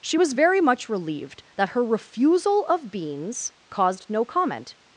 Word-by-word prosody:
She 320 - -1
was 335 -6 +3
very 340 +8 +4
much 250 -4 +2
relieved 160 -9 -7
that 195 -1 +1
her 245 -1 0
refusal 330 - +2
of 330 - -1
beans 165 - -6 0.2
caused 185 -1 0
no 215 +1 0
comment. 360 +8 -3
240 Hz, 155 wpm, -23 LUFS, -, 0.2 s, very